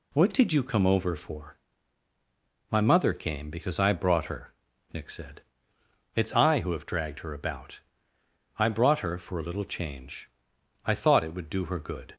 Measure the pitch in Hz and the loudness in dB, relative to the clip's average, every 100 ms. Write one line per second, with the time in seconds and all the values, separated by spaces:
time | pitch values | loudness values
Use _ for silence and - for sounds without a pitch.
0 | _ 139 185 - 196 151 123 110 95 95 | _ 2 4 4 4 2 2 2 4 4
1 | 90 80 - 76 76 - _ _ _ _ | 2 -4 -6 -10 -12 -20 _ _ _ _
2 | _ _ _ _ _ _ _ 107 107 170 | _ _ _ _ _ _ _ 2 4 4
3 | 139 82 - 73 76 82 95 82 101 92 | 2 -2 -6 -6 -8 -6 -4 0 2 2
4 | 92 82 - 73 - _ _ _ _ 80 | 2 2 0 -10 -12 _ _ _ _ -10
5 | - - 71 71 _ _ _ _ _ _ | -10 -12 -12 -16 _ _ _ _ _ _
6 | _ - 110 117 147 147 90 82 - 87 | _ -4 0 2 4 2 -2 -4 -4 -4
7 | 78 73 80 73 80 67 - - _ _ | -4 -8 -10 -6 -6 -8 -12 -20 _ _
8 | _ _ _ _ _ - 110 107 127 151 | _ _ _ _ _ -2 0 4 2 2
9 | 90 87 - 87 78 92 98 - 80 67 | -2 -4 -6 -6 -4 -4 -6 -6 -6 -8
10 | 65 - - _ _ _ _ _ - 107 | -14 -16 -18 _ _ _ _ _ -4 0
11 | 156 135 80 85 78 95 85 87 76 71 | 4 4 4 -6 -4 -4 -2 -4 -4 -10
12 | - | -10